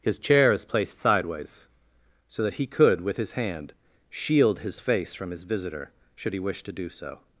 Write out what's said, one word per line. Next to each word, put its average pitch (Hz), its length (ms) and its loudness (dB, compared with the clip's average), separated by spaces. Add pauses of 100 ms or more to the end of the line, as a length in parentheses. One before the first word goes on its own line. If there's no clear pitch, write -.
His 107 160 0
chair 139 340 6
is 101 140 0
placed - 340 -2
sideways, 85 680 -2 (600)
so - 160 -4
that 104 120 -2
he 139 120 -4
could, 107 340 4
with 95 160 -4
his 110 160 -6
hand, 87 400 -6 (360)
shield 131 500 2
his 98 200 -8
face 101 340 -2
from 92 180 -8
his 85 120 -10
visitor 87 480 -6 (240)
should - 180 -6
he 98 60 -6
wish 95 240 -6
to - 80 -10
do 87 180 -8
so. 71 320 -14 (200)